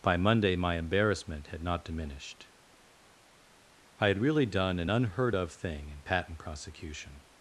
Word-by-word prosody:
By 90 -2 +4
Monday, 100 0 +4
my 90 -1 0
embarrassment 85 -3 0
had 85 -1 -11
not 85 0 -3
diminished. 80 -4 -10 1.5
I 105 - +5
had 100 0 +4
really 145 +4 +3
done 95 -2 0
an 85 +3 -1
unheard 120 +1 +1
of 90 -4 -1
thing 75 -6 -8
in 75 -1 -16
patent 90 -1 -2
prosecution. 75 -3 -12
90 Hz, 145 wpm, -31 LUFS, 80-100 Hz, 1.5 s, I